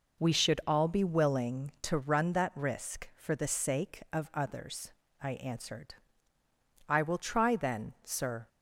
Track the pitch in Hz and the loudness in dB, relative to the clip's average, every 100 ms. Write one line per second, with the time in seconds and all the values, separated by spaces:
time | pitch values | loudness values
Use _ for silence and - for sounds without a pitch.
0 | _ _ 165 156 - 151 - 151 165 196 | _ _ 4 4 4 2 2 4 4 2
1 | 190 160 147 135 120 127 139 _ - 156 | 2 4 4 4 0 -4 -8 _ -2 -2
2 | 139 147 170 180 185 143 139 - - - | 2 2 2 2 0 -2 -4 -4 -8 -10
3 | - - - 156 147 - - 135 190 - | -12 -12 -4 -2 0 -2 0 0 -2 -10
4 | - 160 147 151 135 120 123 - - _ | -6 -6 -4 -4 -4 -6 -10 -12 -12 _
5 | _ _ 139 127 131 117 - 113 143 - | _ _ -8 -6 -6 -8 -10 -12 -14 -20
6 | _ _ _ _ _ _ _ _ - 151 | _ _ _ _ _ _ _ _ 0 0
7 | 156 175 - 233 233 226 135 110 117 - | 2 -2 0 2 2 2 0 -2 -8 -12
8 | - - 131 113 113 _ | -8 -4 -4 -6 -10 _